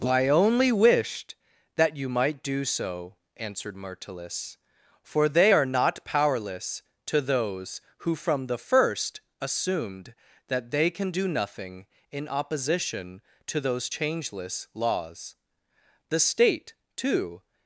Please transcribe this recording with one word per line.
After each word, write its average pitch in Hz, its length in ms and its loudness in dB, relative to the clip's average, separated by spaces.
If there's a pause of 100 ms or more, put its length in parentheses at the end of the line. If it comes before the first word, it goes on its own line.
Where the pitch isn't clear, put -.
"I 131 260 4
only 226 420 4
wished 202 640 4 (400)
that 160 200 4
you 135 140 -4
might 131 320 0
do 139 240 -2
so," 90 520 -4 (200)
answered 104 380 -8
Myrtilus; 92 840 -10 (460)
"for 151 260 2
they 180 240 6
are 151 140 6
not 131 400 0
powerless 120 760 -2 (260)
to 151 120 2
those 113 640 -2 (160)
who 165 180 -2
from 139 320 -2
the 120 100 -2
first - 640 0 (220)
assumed 117 760 -4 (320)
that 120 240 -4
they 151 180 2
can 190 220 -4
do 190 160 -2
nothing 98 580 -4 (260)
in 147 180 -8
opposition 135 920 -4 (260)
to 156 120 -4
those 127 300 -2
changeless - 880 -6
laws. 95 600 -4 (760)
The 160 100 2
state, - 540 2 (200)
too 101 460 -2 (240)